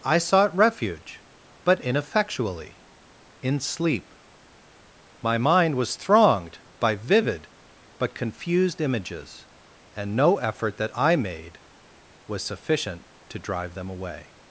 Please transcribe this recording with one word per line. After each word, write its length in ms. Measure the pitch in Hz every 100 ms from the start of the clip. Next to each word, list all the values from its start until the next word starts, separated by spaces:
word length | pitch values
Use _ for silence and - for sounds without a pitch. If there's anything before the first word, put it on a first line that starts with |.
I 140 | 127 165
sought 380 | 170 190 196 175
refuge, 640 | 220 226 98 82 - - - - - -
but 160 | - 180
ineffectually, 1040 | 127 131 139 214 202 - 110 85 76 - - - - - - -
in 160 | 127 139
sleep. 560 | - - 170 110 - - - - - - - - - - - -
My 160 | 117 113
mind 380 | 131 180 165
was 200 | 131 120
thronged 640 | - - 214 208 104 85 - - -
by 160 | 117
vivid, 540 | 104 117 208 139 82 - - - - - -
but 160 | 123
confused 680 | - 120 - 165 175 185 165
images, 640 | 147 120 92 85 - - - - - - -
and 200 | - 104
no 240 | 110 151 196
effort 380 | 117 - 110 -
that 120 | 110 -
I 180 | 143
made 440 | 170 101 80 82 - - - - - - -
was 180 | - 104
sufficient 640 | - 95 - 151 - 87 - - -
to 80 | -
drive 380 | - 90 90
them 160 | 87 92
away. 420 | 92 90 78 - - -